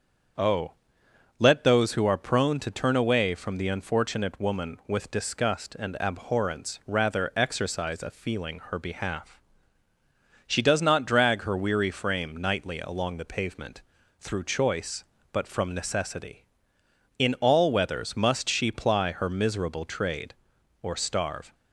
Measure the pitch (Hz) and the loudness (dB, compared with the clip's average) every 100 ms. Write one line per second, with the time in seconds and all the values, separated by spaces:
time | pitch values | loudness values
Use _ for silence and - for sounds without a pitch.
0 | _ _ _ - 104 95 78 _ _ _ | _ _ _ -2 0 2 -2 _ _ _
1 | _ _ _ _ 123 147 131 120 113 - | _ _ _ _ 6 6 6 6 4 2
2 | 104 95 - 123 143 147 - - 127 131 | 2 2 2 2 2 -2 -6 -2 0 2
3 | 117 123 98 87 - 92 95 95 - 113 | 4 4 2 -2 -6 -4 -2 -2 0 0
4 | 117 110 98 - 101 98 85 82 - 104 | 0 -2 -4 -2 -2 -2 -6 -10 -4 -4
5 | - 104 - - 117 95 - - 104 90 | -2 -6 -4 -2 -2 -2 -8 -8 -8 -4
6 | 98 87 - 120 95 78 - - - 107 | -4 -4 -2 0 0 -4 -10 -12 -2 0
7 | 110 104 92 - 127 - 98 - 82 82 | 2 0 -2 0 -2 0 -4 -2 -4 -6
8 | - - - 110 82 80 - 90 85 - | -8 -8 -6 -4 -6 -10 -8 -6 -6 -6
9 | 98 78 - - _ _ _ _ _ _ | -6 -6 -10 -20 _ _ _ _ _ _
10 | _ _ _ _ - - 120 151 160 151 | _ _ _ _ -2 2 4 4 4 2
11 | 110 120 123 107 92 95 101 104 98 - | 4 4 4 2 0 0 2 2 0 0
12 | 101 95 80 80 95 98 92 80 80 90 | -2 -2 -2 -4 -2 -2 -4 -8 -6 -4
13 | 90 85 82 - 95 - 73 - _ _ | -4 -4 -6 -4 -6 -6 -14 -14 _ _
14 | _ _ - 101 87 - 135 82 - - | _ _ -6 -6 -2 0 0 0 -6 -12
15 | _ _ _ 104 - - 92 90 - 104 | _ _ _ -4 -2 -2 -2 -2 -4 -4
16 | 92 - - - _ _ _ _ _ _ | -4 -8 -12 -18 _ _ _ _ _ _
17 | _ - 127 127 120 151 175 110 90 62 | _ 0 0 4 4 6 6 4 0 -2
18 | - - 113 131 - - 120 - 120 104 | -6 2 2 2 -2 0 -2 0 2 2
19 | 92 82 92 92 110 104 85 80 80 - | 0 -2 -4 0 0 0 -4 -4 -8 -4
20 | 95 76 - - _ _ _ _ - 85 | -2 -4 -10 -18 _ _ _ _ -8 -4
21 | - 98 80 73 - _ _ | -2 -2 -2 -6 -14 _ _